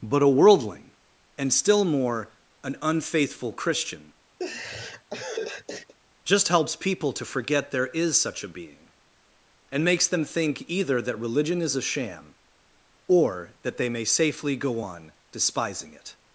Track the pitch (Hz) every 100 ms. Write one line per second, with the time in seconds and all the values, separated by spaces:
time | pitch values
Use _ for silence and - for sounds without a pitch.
0 | 110 139 143 131 196 185 110 - - _
1 | _ _ _ - 139 - - 208 190 143
2 | 123 117 104 _ _ _ - - 156 160
3 | - 160 139 - 120 - 175 151 - 80
4 | 76 _ _ _ 359 - - - - -
5 | _ - 523 - - - - - - _
6 | _ _ - 196 - 175 147 - 190 185
7 | 143 - 120 135 117 147 139 131 127 160
8 | 170 143 110 - 98 85 80 73 - _
9 | _ _ _ _ _ _ _ 139 165 180
10 | - 175 147 165 160 143 - 180 143 127
11 | 117 113 117 123 147 180 165 135 - 147
12 | 113 82 73 _ _ _ _ _ _ _
13 | - 180 131 90 87 - 127 - 123 117
14 | 110 - 156 - 147 131 135 117 101 85
15 | 80 _ _ - - - 113 95 78 76
16 | - - _